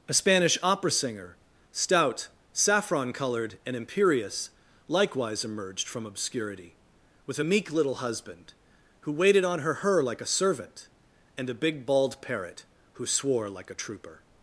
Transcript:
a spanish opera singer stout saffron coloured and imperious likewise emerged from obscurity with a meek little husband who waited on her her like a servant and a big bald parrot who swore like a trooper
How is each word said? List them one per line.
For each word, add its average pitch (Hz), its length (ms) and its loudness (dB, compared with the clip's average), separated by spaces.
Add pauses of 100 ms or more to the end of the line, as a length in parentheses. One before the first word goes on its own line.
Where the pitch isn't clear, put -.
a 139 60 -2
spanish 180 480 4
opera 190 260 2
singer 101 480 -4 (340)
stout - 580 2 (220)
saffron 180 640 0
coloured 117 540 -4
and 127 80 -6
imperious 120 760 0 (380)
likewise 131 580 0
emerged 104 420 -8
from 113 200 -8
obscurity 98 680 -8 (500)
with 135 100 -6
a 147 80 -2
meek 180 300 2
little 139 240 2
husband 107 580 -8 (460)
who 151 120 -6
waited 185 320 6
on 175 140 0
her 143 160 0
her 190 280 2
like 117 180 -2
a 120 60 -8
servant 160 600 -2 (500)
and 127 140 -4
a 120 40 -4
big 147 300 -2
bald 135 380 2
parrot 98 420 -8 (280)
who 123 140 -8
swore 117 440 0
like 92 200 -12
a 92 40 -12
trooper - 480 -12 (200)